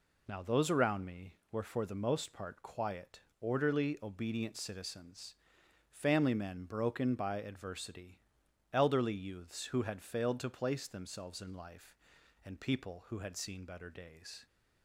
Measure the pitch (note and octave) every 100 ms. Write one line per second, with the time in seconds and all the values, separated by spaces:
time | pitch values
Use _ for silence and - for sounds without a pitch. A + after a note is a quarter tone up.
0 | _ _ - G2 F2+ B2 D#3 D3+ A#2 G2+
1 | F#2 F2 F#2 - _ A2+ G#2+ A#2+ G#2 G2+
2 | G#2+ D#3 - - F#2 - - - G#2+ F2+
3 | F2+ - _ _ A2+ C3 D3 D3 C#3+ D3
4 | G#2+ F#2 A2+ A2+ A2+ - - F#2+ F2+ F#2+
5 | E2+ F#2+ - - _ _ _ _ _ -
6 | C#3+ D3+ C#3+ A2 G2 F#2 F2+ A2 A#2 A#2
7 | B2+ A#2 G2 G2+ G#2 F#2+ F#2+ F#2 - F2+
8 | F2+ F#2+ _ _ _ _ _ B2 D3 C#3
9 | A#2 G2+ F#2+ F2+ F2 - - B2+ A2 G2
10 | - A#2 A#2+ B2 C3 - B2+ C#3 - G2
11 | F2+ - F2+ F2+ F#2+ F#2 F2 E2+ - _
12 | _ - _ _ G2 F#2+ - C3 G2 F2
13 | - A2 G2 F2 - F#2+ F2+ F2 F2 E2
14 | E2+ D#2+ F2 - - _ _ _